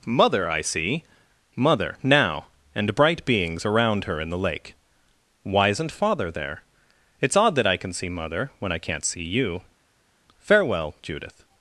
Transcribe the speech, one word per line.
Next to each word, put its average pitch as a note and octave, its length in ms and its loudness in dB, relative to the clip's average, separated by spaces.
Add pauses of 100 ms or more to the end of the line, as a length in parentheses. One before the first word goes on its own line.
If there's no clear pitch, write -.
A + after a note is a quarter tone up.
"Mother A#2+ 440 2
I D#2 120 0
see E2+ 420 -2 (520)
Mother, A#2 460 0
now, B2 460 2 (260)
and G#2+ 220 -2
bright E3 280 2
beings E2+ 420 0
around G#2+ 400 2
her D#2+ 140 -4
in D#2+ 100 -6
the F2 80 -4
lake. F2+ 380 -4 (680)
Why G2 240 4
isn't D3+ 240 0
father E3 400 -2
there? D2+ 320 -8 (560)
It's C3+ 180 0
odd G#3+ 180 4
that A#2 120 2
I F#2 100 2
can F#2 160 -8
see F2+ 160 -8
Mother, F2 500 -6
when F#2+ 120 -4
I E2 80 -4
can't D#2 260 -6
see - 180 -6
you! F#2 380 -2 (800)
Farewell, G#2+ 600 2
Judith." - 440 -12 (160)